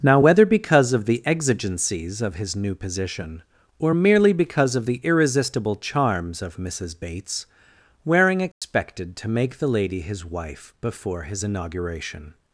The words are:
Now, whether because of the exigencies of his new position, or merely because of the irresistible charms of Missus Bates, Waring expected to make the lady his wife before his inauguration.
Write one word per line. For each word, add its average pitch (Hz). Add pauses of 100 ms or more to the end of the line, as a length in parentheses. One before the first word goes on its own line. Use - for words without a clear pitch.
Now, 139
whether 170
because 156
of 110
the 117
exigencies 104
of 101
his 95
new 101
position, 90 (360)
or 156
merely 202
because 143
of 120
the 123
irresistible 135
charms 92
of 90
Missus 90
Bates, 87 (600)
Waring 185
expected -
to -
make 120
the 151
lady 98
his 87
wife 82
before 95
his 92
inauguration. 85 (180)